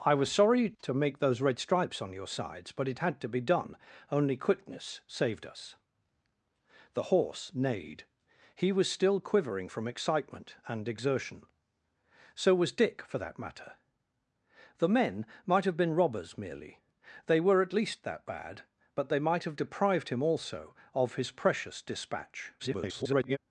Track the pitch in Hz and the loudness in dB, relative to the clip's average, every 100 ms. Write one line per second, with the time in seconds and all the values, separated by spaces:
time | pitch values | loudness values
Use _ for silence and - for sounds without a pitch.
0 | 151 147 135 - 208 247 220 - - 131 | 4 4 4 6 6 6 2 -2 -4 0
1 | 147 139 143 120 139 123 - 180 156 - | 0 2 2 4 2 0 2 2 2 -4
2 | 98 95 95 - 82 82 - - 135 123 | -8 -8 -8 -6 -8 -8 -12 -4 -4 -2
3 | 175 - 123 123 120 170 - - - - | -4 -4 -4 -4 2 2 0 -14 -20 -20
4 | - 147 143 127 - 175 - 135 - - | -2 0 2 2 2 0 -2 -14 -12 -14
5 | _ - 131 104 - - - - _ _ | _ -2 -2 -2 -12 -16 -18 -20 _ _
6 | _ _ _ _ _ _ _ - - - | _ _ _ _ _ _ _ -20 -6 -6
7 | - 180 85 - - 127 135 107 76 78 | 2 2 2 -6 -8 -4 -2 -2 -8 -16
8 | - _ _ _ - - 180 190 175 - | -20 _ _ _ -20 -2 0 2 0 2
9 | 190 202 - 208 139 98 92 - 110 - | 2 2 2 0 2 -4 -6 -6 -6 -4
10 | - 156 - 110 - - - 113 107 107 | 0 0 -2 -14 -16 -16 -8 -6 -4 -2
11 | 131 131 - 90 - _ _ _ _ _ | 0 0 -2 -14 -20 _ _ _ _ _
12 | _ _ - - 190 185 170 - 226 - | _ _ -20 0 4 4 2 2 0 0
13 | - 123 82 - 80 - - - _ _ | -8 -8 -8 -10 -12 -12 -20 -20 _ _
14 | _ _ _ _ _ _ - _ 170 240 | _ _ _ _ _ _ -20 _ 2 2
15 | 175 98 110 - - 185 190 165 170 160 | 2 -2 -10 -12 2 2 2 0 0 2
16 | 170 107 82 - 95 71 76 - _ _ | 2 0 -10 -10 -10 -10 -14 -20 _ _
17 | - - - 160 180 190 185 190 202 - | -20 -18 2 4 6 4 4 0 -2 -6
18 | - 80 - 82 82 104 - _ _ - | -10 -10 -10 -10 -10 -14 -18 _ _ -6
19 | 135 147 156 170 170 147 - - 202 180 | 0 2 2 0 -2 -6 -6 2 2 2
20 | - 123 156 156 - 85 78 - - 131 | 0 0 0 0 -4 -10 -12 -20 -8 0
21 | 123 - 120 - 190 147 - - - 110 | 0 0 -6 0 0 0 -6 -12 -8 -8
22 | - 85 - - - _ - 98 92 - | -6 -8 -8 -14 -14 _ -6 -4 -4 -4
23 | 120 135 123 139 _ | 0 0 0 -4 _